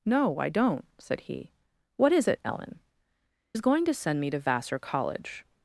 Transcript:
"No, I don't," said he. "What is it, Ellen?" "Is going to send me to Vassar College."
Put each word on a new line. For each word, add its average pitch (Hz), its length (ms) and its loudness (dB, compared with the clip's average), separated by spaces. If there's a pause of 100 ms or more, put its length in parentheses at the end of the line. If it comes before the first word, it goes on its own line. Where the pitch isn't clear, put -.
"No, 220 340 2
I 143 100 -2
don't," 202 360 2 (120)
said - 240 -6
he. - 300 -10 (440)
"What 277 160 6
is 330 160 4
it, - 160 0
Ellen?" - 360 -8 (720)
"Is 220 100 -8
going 311 240 4
to 320 80 2
send 151 260 -2
me 143 100 -2
to 143 100 -2
Vassar 131 400 -2
College." - 680 -6 (180)